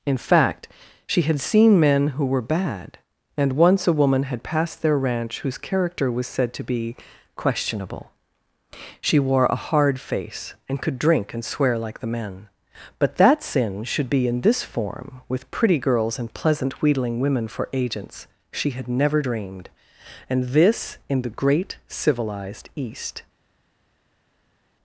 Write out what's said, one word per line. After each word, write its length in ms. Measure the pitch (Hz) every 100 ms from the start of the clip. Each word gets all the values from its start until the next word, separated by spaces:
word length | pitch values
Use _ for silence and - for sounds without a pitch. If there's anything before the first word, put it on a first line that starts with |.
In 120 | - 135
fact, 500 | - 170 120 - - - - _
she 160 | - -
had 160 | 147 147
seen 400 | - 214 226 196
men 300 | 151 139 143
who 160 | 131
were 160 | 131 131
bad, 560 | 117 165 190 98 80 - _ _ _ -
and 160 | 139
once 340 | 131 175 190 -
a 60 |
woman 300 | 156 139 131
had 200 | 135 127
passed 380 | - 160 165 -
their 160 | 160 143
ranch 440 | 131 120 117 -
whose 160 | 135 -
character 540 | - 190 175 - 131
was 160 | 120 127
said 260 | - 120
to 100 | -
be 320 | 113 120 113 117 - - _
questionable. 760 | - 139 - - 104 98 - - _ _ _ _ _ _ - - -
She 200 | - 147
wore 260 | 135 131
a 240 | 127 120 -
hard 300 | 151 143 131
face, 560 | - 107 87 - - - -
and 140 | 135
could 160 | - 127
drink 360 | 156 147 101
and 100 | 117
swear 340 | - - 135 117
like 220 | 110 -
the 80 | 113
men. 400 | 117 107 95 101 _ _ - - _
But 200 | 135 -
that 260 | 202 302
sin 400 | - 139 110 98
should 260 | 117 - 127
be 180 | 139 123
in 140 | 123
this 220 | 151 240
form, 580 | - - 104 - - 127 _
with 240 | 127 -
pretty 260 | - 214 156
girls 400 | 135 120 113 117
and 160 | 117
pleasant, 480 | - 160 151 135 -
wheedling 380 | 151 135 123 117
women 280 | 143 131 113
for 220 | - -
agents, 540 | 131 123 107 - - - _ _
she 200 | - 147
had 160 | 123 123
never 340 | 123 147 151
dreamed; 500 | 135 113 98 95 87 _ _ _ - - -
and 200 | 131 123
this 480 | 139 180 226 - - _
in 140 | 135
the 60 | 120
great, 480 | - 139 147 190 - _
civilized 800 | - - 123 110 101 98 110 - -
East! 460 | 120 110 - - _ _ _ _ _ _ _ _ _ _ _ _ _ _ _ _